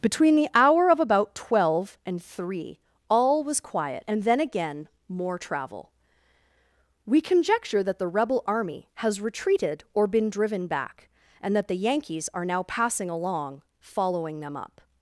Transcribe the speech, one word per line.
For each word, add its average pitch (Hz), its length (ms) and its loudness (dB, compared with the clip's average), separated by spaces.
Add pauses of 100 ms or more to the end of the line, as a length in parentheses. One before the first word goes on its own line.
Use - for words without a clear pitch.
Between 311 340 4
the 302 200 2
hour 320 340 6
of 320 100 6
about 208 360 2
twelve 185 680 0
and 180 180 -8
three 180 560 -10 (280)
all 262 360 2
was 285 160 -4
quiet, 147 480 -6
and 208 160 -2
then 233 160 2
again 160 480 -4 (220)
more 180 280 -4
travel. 131 540 -8 (1120)
We 262 160 4
conjecture 359 640 2
that 185 160 -2
the 185 80 -2
rebel 220 400 0
army 196 500 -4
has 202 240 -2
retreated 214 640 -2 (120)
or 208 120 4
been 220 240 2
driven 202 360 -2
back, 143 420 -6 (340)
and 202 140 0
that 202 100 0
the 185 80 -2
Yankees 190 580 -2
are 175 120 -4
now 180 180 -2
passing 233 480 -4
along 165 520 -4 (180)
following 175 600 -4
them 147 160 -10
up. - 240 -14 (220)